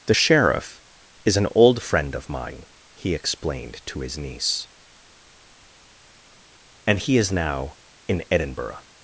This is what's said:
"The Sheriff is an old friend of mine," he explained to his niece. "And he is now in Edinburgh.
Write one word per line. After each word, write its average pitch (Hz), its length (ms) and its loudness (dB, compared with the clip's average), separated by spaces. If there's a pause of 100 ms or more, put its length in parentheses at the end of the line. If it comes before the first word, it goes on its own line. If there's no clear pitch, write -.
"The - 80 2
Sheriff - 680 2 (440)
is 98 120 2
an 101 180 2
old 117 280 6
friend 71 320 -2
of - 140 -10
mine," - 360 -10 (300)
he 90 200 -4
explained 64 720 -6
to - 140 -10
his 65 180 -8
niece. 69 500 -6 (2250)
"And 104 140 2
he 127 200 0
is 98 160 2
now 73 420 -2 (320)
in 92 240 -2
Edinburgh. 62 480 -2 (240)